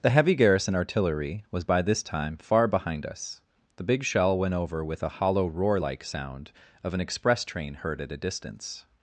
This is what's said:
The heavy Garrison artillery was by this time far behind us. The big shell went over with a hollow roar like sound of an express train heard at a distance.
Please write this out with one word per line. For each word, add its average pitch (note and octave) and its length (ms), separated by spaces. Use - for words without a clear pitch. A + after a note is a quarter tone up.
The C3 80
heavy D3+ 240
Garrison G2+ 400
artillery F2 760
was F2+ 120
by F2+ 200
this G#2 180
time D#2 360
far A#2 300
behind E2 380
us. - 340
The - 80
big B2+ 200
shell F#2+ 320
went F#2 200
over E2 280
with D#2 200
a D#2+ 60
hollow F#2+ 360
roar F#2 340
like C#2+ 280
sound C#2 480
of F2 80
an F#2 80
express - 420
train C#2+ 320
heard D2 260
at C#2+ 120
a C#2+ 40
distance. - 680